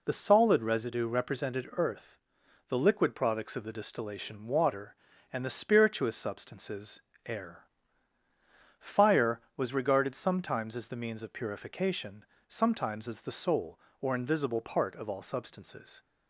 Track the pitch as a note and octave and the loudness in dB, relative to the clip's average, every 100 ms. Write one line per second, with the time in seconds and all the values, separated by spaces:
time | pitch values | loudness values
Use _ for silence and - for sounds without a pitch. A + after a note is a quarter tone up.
0 | - - - G#3 A#3 D3+ A2 A2+ A#2+ A#2+ | 0 -2 6 6 8 4 4 0 0 -2
1 | A#2 B2 B2 C3+ C3+ B2+ B2 - D#3 G2+ | 0 0 0 -4 -2 -4 -6 -2 -2 -2
2 | - - _ _ _ _ _ B2+ E3 G#3+ | -14 -20 _ _ _ _ _ 2 2 4
3 | D3+ - B2 A2 - B2+ G#2+ A2 G2+ - | 0 2 0 0 -4 -8 -8 -8 -8 -6
4 | G#2+ G2+ - G#2+ A2 C#3+ D#3+ G2+ G#2 _ | -8 -8 -10 -10 -2 2 2 0 -12 _
5 | _ _ _ C3 B2+ - - G#3+ G#3+ - | _ _ _ -6 0 -2 4 6 6 2
6 | B2 - G#2+ G2 - G#2+ - G#2 G#2+ - | -2 0 -4 -6 -10 -8 -6 -6 -6 -10
7 | _ _ - A2 F2+ E2+ _ _ _ _ | _ _ -8 -8 -8 -16 _ _ _ _
8 | _ _ _ _ _ _ - _ - - | _ _ _ _ _ _ -20 _ -2 4
9 | G#3 E3+ A#2 A#2 _ - B2 C3+ B2+ C3+ | 6 8 4 0 _ -4 -2 0 4 4
10 | C3+ B2+ F#3 F#3 F3+ B2 A2 A#2+ - A#2+ | 2 0 0 0 0 -2 -2 -6 -6 -6
11 | A#2 A2 A2 - A2 G2+ G#2+ - F#3+ F3 | -6 -6 -10 -6 -6 -6 -10 -4 -2 -2
12 | G#2 G#2 - _ _ - A#3 A3+ A#2 G#2+ | -8 -14 -20 _ _ 2 2 2 -2 -4
13 | A#2 A2 - - - D3 E2 - _ _ | -8 -8 -2 0 2 0 -2 -14 _ _
14 | C3+ B2+ B2 D#3 C#3 A2+ - - G#2 - | -2 -2 0 0 0 -2 0 0 0 -2
15 | G#2+ G2 - C3 - - - - - - | -6 -4 -2 -4 -6 -8 -10 -10 -14 -16
16 | _ _ | _ _